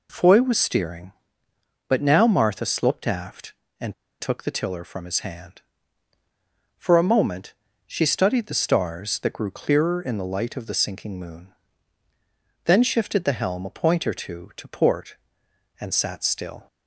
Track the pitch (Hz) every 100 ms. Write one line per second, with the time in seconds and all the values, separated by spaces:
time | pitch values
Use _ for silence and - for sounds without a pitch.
0 | _ - 175 208 254 240 - 110 85 85
1 | 92 _ _ _ _ _ _ _ _ 131
2 | 143 156 233 170 110 - 113 - 123 -
3 | 131 90 90 - - _ _ _ 113 -
4 | _ _ - 127 - - 101 90 87 -
5 | 87 - 95 85 87 - _ _ _ _
6 | _ _ _ _ _ _ _ _ - 170
7 | 185 233 127 92 - _ _ _ _ -
8 | 156 - 196 247 208 117 - 117 87 85
9 | 104 - 113 - 104 - - 147 165 175
10 | 147 107 92 95 113 - 113 98 - 95
11 | 107 92 87 82 92 _ _ _ _ _
12 | _ _ _ _ _ _ - 190 247 240
13 | - 185 156 117 107 90 95 - 160 175
14 | - 92 - 87 87 - - - 147 87
15 | - - _ _ _ _ _ _ 98 -
16 | 95 90 - - 87 85 - _